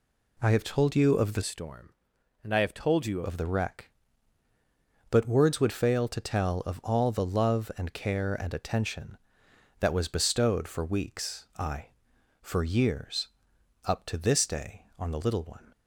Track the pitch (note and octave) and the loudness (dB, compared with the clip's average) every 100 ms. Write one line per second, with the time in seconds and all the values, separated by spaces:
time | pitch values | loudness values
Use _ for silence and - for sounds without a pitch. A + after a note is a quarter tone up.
0 | _ _ _ _ A2+ A2 - - C#3+ C#3+ | _ _ _ _ 2 4 2 2 2 6
1 | C#3+ C3+ G#2 G#2+ - - E2 A#1+ - _ | 6 6 2 0 -4 -8 -12 -12 -20 _
2 | _ _ _ _ G#2+ G#2+ G2+ - D3 D#3+ | _ _ _ _ 0 2 2 0 2 2
3 | A#2 F#2 E2+ F2 E2 F#2+ F2+ - - _ | 2 -2 -4 -4 0 0 0 -6 -20 _
4 | _ _ _ _ _ _ _ _ _ _ | _ _ _ _ _ _ _ _ _ _
5 | _ A#2 A2+ B2 D#3 - B2 - A#2+ B2 | _ 2 4 4 4 4 0 2 2 2
6 | A#2+ - - G#2+ F#2 F2 - F2+ - A2+ | 0 -4 -2 0 0 0 -4 -6 0 2
7 | B2 G#2 F#2 G2+ A2+ A2+ A2 - F2+ - | 2 0 0 2 2 2 -2 -6 -6 -4
8 | G2+ G2 G2 G2 F2 E2+ - A2+ A2 - | -4 -2 -2 -4 -4 -6 -2 -2 -2 -6
9 | - - _ _ _ _ _ _ F#2 F2+ | -12 -18 _ _ _ _ _ _ 0 2
10 | E2+ E2+ - - A#2+ F2+ D#2+ - E2 G2+ | 0 0 0 2 2 0 -4 -6 -2 -2
11 | - - - - - - E2+ C#2+ - _ | -4 -8 -10 -10 -16 -8 -6 -6 -10 _
12 | _ _ _ _ - F#2 E2 G#2 B2 C#2+ | _ _ _ _ -4 -2 0 2 0 -2
13 | - - - _ _ _ _ _ - F#2+ | -8 -8 -8 _ _ _ _ _ -4 -4
14 | - F2 F2 C#3+ - D2+ - - _ - | -4 -2 2 2 0 -4 -8 -16 _ -8
15 | F2 D#2 A2+ A2 D#2+ - - _ | -6 -2 0 -2 -6 -16 -20 _